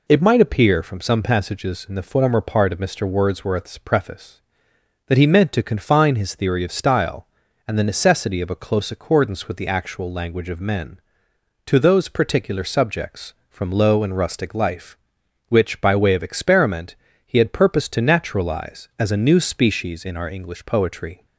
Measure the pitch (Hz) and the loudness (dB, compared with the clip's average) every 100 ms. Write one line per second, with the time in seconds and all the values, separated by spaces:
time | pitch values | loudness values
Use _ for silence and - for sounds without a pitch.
0 | _ 147 190 240 208 - 110 85 - 92 | _ 4 6 4 4 4 4 4 -2 -10
1 | - 113 104 113 - 98 95 90 - 98 | -2 0 2 0 0 -6 -6 -8 -8 -8
2 | - 135 131 117 - 113 98 87 95 - | -2 0 2 0 0 2 2 0 -8 -6
3 | 98 98 98 95 98 90 - - - 107 | -4 0 0 -2 -4 -4 -6 -20 -2 -2
4 | - - - _ _ _ _ _ _ _ | -2 -18 -20 _ _ _ _ _ _ _
5 | _ 131 143 190 175 - - 107 - 147 | _ 4 6 4 4 0 -4 -6 2 4
6 | 156 123 95 - 95 90 87 - 143 123 | 4 0 -4 -4 -4 -2 -4 -2 0 0
7 | 90 - _ _ _ _ - 107 107 - | -2 -6 _ _ _ _ -4 -2 -2 2
8 | 190 170 110 90 90 90 - 107 - 113 | 2 2 -2 -4 -6 -8 -2 -4 -2 -12
9 | - 156 113 92 - 92 92 95 - - | 0 2 2 -4 -8 -8 -4 -4 -4 -10
10 | 90 90 85 85 85 85 101 101 71 - | -8 -6 -6 -8 -8 -8 -4 -4 -6 -14
11 | _ _ _ _ _ _ - 135 151 190 | _ _ _ _ _ _ 0 4 6 4
12 | - - 160 131 - 95 92 - 127 95 | 0 -4 0 -2 -2 -6 -2 -2 -2 -4
13 | 76 - - _ _ - 92 95 107 107 | -10 -12 -20 _ _ -8 -4 2 4 2
14 | 104 92 87 - 95 110 101 87 - - | 0 -2 -4 -4 -8 -2 -4 -4 -14 -20
15 | _ _ _ _ _ 117 110 - 101 101 | _ _ _ _ _ 2 2 0 0 4
16 | 101 92 85 - - 185 127 82 87 - | 2 0 -4 -4 2 2 2 -2 -10 -20
17 | _ _ _ 120 113 - 190 151 - - | _ _ _ 0 0 2 2 2 -2 -2
18 | 123 165 - 101 87 78 - - - - | 2 2 0 -4 -4 -6 -10 -16 -20 -4
19 | 104 101 123 175 - - 117 - 92 82 | -2 2 4 4 2 2 0 0 -8 -10
20 | 95 85 85 95 90 85 - 113 90 - | -10 -8 -8 -8 -12 -12 -4 -2 -2 -4
21 | 82 95 _ | -12 -14 _